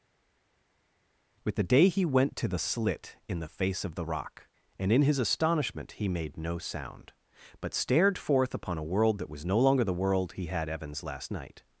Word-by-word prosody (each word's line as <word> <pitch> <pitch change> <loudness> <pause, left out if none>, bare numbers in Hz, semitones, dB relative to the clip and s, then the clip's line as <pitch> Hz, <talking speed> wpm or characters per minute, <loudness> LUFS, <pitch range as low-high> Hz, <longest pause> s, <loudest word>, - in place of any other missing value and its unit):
With - - -1
the - - +1
day 130 - +7
he 190 0 +2
went 135 -3 +3
to - - -1
the - - -3
slit - - -2
in 85 - -3
the 80 - -6
face 95 +3 -2
of 85 -4 -6
the 85 - -4
rock, 80 -3 -6 0.3
and 95 +1 -1
in 125 +6 +6
his 145 0 +3
astonishment 160 +5 0
he 105 - -3
made 85 -4 -4
no 85 +1 -3
sound, 85 - -8 0.5
but - - -6
stared 185 +9 +4
forth 130 -6 +1
upon 85 -3 -4
a 80 +1 -6
world 110 +2 +3
that - - -6
was 75 +1 -10
no 95 +5 +2
longer 135 0 +5
the 95 - 0
world 95 0 0
he 90 - -6
had 80 -2 -3
evans 75 -2 -6
last - - -7
night. - - -9
95 Hz, 200 wpm, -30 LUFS, 85-130 Hz, 0.5 s, day